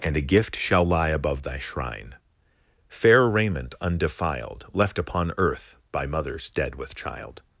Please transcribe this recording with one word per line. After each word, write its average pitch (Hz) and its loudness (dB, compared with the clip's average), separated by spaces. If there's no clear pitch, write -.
And 76 0
a 76 2
gift 92 4
shall 92 2
lie 82 2
Above 73 -2
thy 65 -8
shrine, 58 -8
fair 117 6
raiment 101 0
undefiled 82 -2
Left 101 2
upon 85 -2
earth - -2
by 69 -4
mothers 69 -6
dead 62 -4
with 67 -12
child. 58 -12